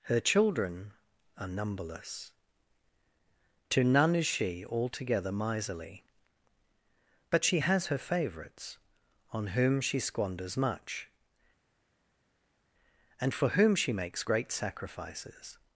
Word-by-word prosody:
Her 120 - +2
children 105 - +2 0.4
are 95 - -8
numberless. 95 -4 -7 1.4
To 130 - +4
none 140 +7 +6
is 165 -2 +2
she 90 -7 -1
altogether 120 -3 -2
miserly; 105 -5 -5 1.3
but - - +3
she 175 - +5
has 180 +4 +2
her 140 - 0
favourites, 135 - -5 0.5
on 110 -2 -4
whom 130 +7 +2
she 135 +1 0
squanders 95 -5 -3
much, 130 -3 -3 2.1
and 130 +1 0
for 135 -4 +2
whom 210 +3 +6
she 135 -8 +2
makes 90 -4 -4
great - - 0
sacrifices. - - -8
120 Hz, 105 wpm, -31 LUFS, 95-140 Hz, 2.1 s, none